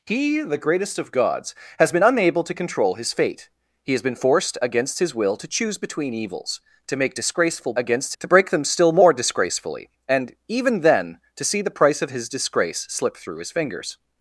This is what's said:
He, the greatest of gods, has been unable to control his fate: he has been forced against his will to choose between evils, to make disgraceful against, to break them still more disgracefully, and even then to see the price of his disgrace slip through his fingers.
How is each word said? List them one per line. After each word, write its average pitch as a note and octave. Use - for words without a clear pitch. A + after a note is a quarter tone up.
He, D4
the D#3+
greatest F#3
of D#3+
gods, F#2
has D#3+
been F3
unable F#3
to E3+
control A#2+
his A2+
fate: -
he -
has B2
been B2
forced C#3
against B2
his E3+
will G#2+
to D#3
choose G#3+
between D3
evils, G#2+
to -
make C3
disgraceful D#3+
against, B2
to -
break F#3
them D3+
still E3
more E3+
disgracefully, E2+
and C3
even A#3+
then G#2
to -
see G3+
the G3
price D3
of D3
his A#2+
disgrace -
slip -
through E2
his F2
fingers. C3